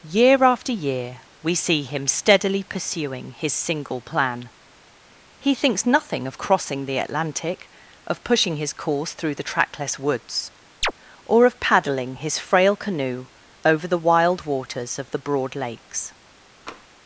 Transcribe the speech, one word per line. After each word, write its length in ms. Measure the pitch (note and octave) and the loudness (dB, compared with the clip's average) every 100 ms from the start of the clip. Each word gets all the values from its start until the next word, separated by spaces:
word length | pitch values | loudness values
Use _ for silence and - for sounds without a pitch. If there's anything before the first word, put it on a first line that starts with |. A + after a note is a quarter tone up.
Year 400 | D#3 F#3+ B3 C4+ | -2 4 6 6
after 280 | C4 B3 - | 4 4 -2
year 500 | A3+ C#3+ B2+ B2 B2 - - | -2 -2 -2 -6 -12 -20 -6
we 100 | D#3+ | -2
see 300 | F3 - D#3 | 0 0 0
him 240 | C3 C#3 C#3 | -2 -4 -2
steadily 560 | - - G3 G3 G3 | 0 4 4 4 -2
pursuing 680 | F#3+ F#3+ - F3 D3 C3 B2 | -4 -8 -6 -4 -6 -6 -12
his 240 | B2 D#3 | -6 -2
single 480 | - - D#3 C#3 B2+ | -2 -2 -4 -4 -8
plan. 480 | - D#3+ C3 B2 B2 - - - - _ - - - - | -4 0 0 -2 -10 -18 -20 -20 -20 _ -20 -20 -20 -4
He 140 | C#4 | 0
thinks 320 | C#4 C#4+ G3 | 2 2 2
nothing 400 | A#3+ C#4+ - C#3 | 2 2 0 -6
of 140 | C3 - | -6 -8
crossing 460 | - F#3+ - C#3 | 0 0 2 -6
the 120 | C3+ C3 | -2 -4
Atlantic, 720 | - D3 D#3+ - D#3+ F#3 - - - - - | -2 -2 -2 -4 -6 -8 -12 -20 -20 -20 -8
of 160 | - | -8
pushing 320 | - A#3+ F#3 | 0 0 2
his 180 | D3+ D3+ | -2 -4
course 400 | - - C#3+ E3 | -4 -2 -2 -4
through 220 | - D#3 | -4 -4
the 140 | C#3+ - | -4 -4
trackless 500 | F3 - - C#3 - | 0 -2 -2 -8 -2
woods, 500 | C#3 B2 - - - - - - - - - - | -2 -2 -4 -8 -8 -16 -20 -6 -6 -6 -20 -20
or 220 | - A3+ A#3+ | 2 6 6
of 120 | - | 4
paddling 580 | - G#3 D3+ C3+ B2+ C3 | 2 2 4 -4 -4 -6
his 200 | D3+ - | -6 -6
frail 380 | - F#3 F#3+ | 2 4 4
canoe 540 | G#3 - E3+ C3 B2 B2+ - - - | 2 -4 -2 -2 -4 -10 -20 -20 0
over 220 | D#3+ D#3+ E3+ | 2 2 0
the 100 | F3 | 0
wild 480 | E3 E3 E3+ F3+ | 4 4 4 0
waters 540 | D3+ C3+ B2+ C3+ A#2+ - | -2 -4 -4 -8 -6 -8
of 100 | C3 | -6
the 100 | D3 | -6
broad 360 | C#3+ C#3+ C3 | -2 -2 -2
lakes. 580 | C#3+ B2 A2 - - - - - - _ _ - - - - | -6 -8 -10 -10 -10 -10 -16 -20 -20 _ _ -18 -18 -20 -20